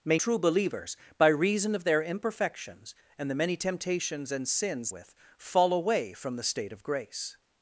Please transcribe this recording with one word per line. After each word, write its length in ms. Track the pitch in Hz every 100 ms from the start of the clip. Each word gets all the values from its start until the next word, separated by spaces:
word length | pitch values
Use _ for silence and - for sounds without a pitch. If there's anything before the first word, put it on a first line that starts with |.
May 140 | 156 160
true 200 | 233 233
believers, 580 | 165 170 190 101 - - - -
by 100 | 156
reason 460 | 151 190 208 208
of 100 | 208
their 180 | 175 156
imperfections, 920 | 160 196 226 - 185 - - 85 107 - _ -
and 120 | 139
the 40 |
many 220 | 135 170 175
temptations 760 | 185 185 180 180 - 151 135
and 180 | 139 127
sins 440 | - 202 135 117
with, 260 | 90 - _ - _
fall 360 | - 185 180
away 400 | 175 175 214 110
from 220 | - 135
the 80 | 120
state 300 | 113 - 101
of 100 | 101
grace? 540 | - 139 110 - - - _ _